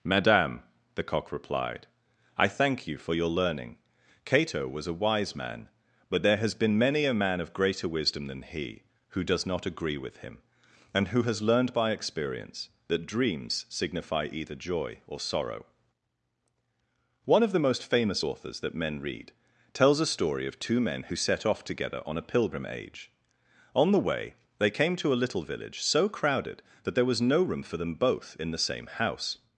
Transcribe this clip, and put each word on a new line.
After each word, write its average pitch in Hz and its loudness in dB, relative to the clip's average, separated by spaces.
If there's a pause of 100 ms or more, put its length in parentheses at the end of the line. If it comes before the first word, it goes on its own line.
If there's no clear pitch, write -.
"Madame," 90 4 (320)
the 82 -4
cock - -2
replied, 65 -4 (500)
"I 101 6
thank 135 0
you 76 -6
for - -4
your 82 2
learning. 82 -2 (480)
Cato 101 2
was 73 -6
a 85 -4
wise 107 0
man, 62 -8 (400)
but 90 0
there 104 6
has 107 0
been 107 4
many 139 4
a 135 2
man 98 0
of 82 -6
greater 95 0
wisdom 78 -2
than 67 -8
he 67 -8 (280)
who 92 -2
does 87 0
not 90 -2
agree 78 -4
with 64 -10
him - -16 (500)
and 98 2
who 120 2
has 107 -2
learned 120 4
by 113 0
experience 67 -6 (180)
that 82 -2
dreams 87 -2
signify 80 -2
either 78 -8
joy 71 -4
or 73 -10
sorrow. 60 -4 (1600)
One 185 6
of 214 0
the 185 2
most 135 0
famous 107 2
authors 65 -6
that - -6
men 76 -4
read 67 -8 (400)
tells 143 6
a 156 0
story 69 -2
of - -8
two 117 0
men 73 -2
who 87 -4
set - 0
off 104 2
together - -6
on 78 -4
a 82 -6
pilgrim 87 0
age. 55 -12 (640)
On 160 6
the 202 6
way 67 0 (240)
they 104 4
came 170 2
to 160 0
a 123 2
little 120 -2
village 58 -8
so 180 2
crowded 135 -2 (220)
that 90 -2
there 127 4
was 120 0
no 139 4
room 78 -2
for - -6
them 85 -2
both - -2
in 82 -4
the 82 -4
same 60 -4
house. - -4 (200)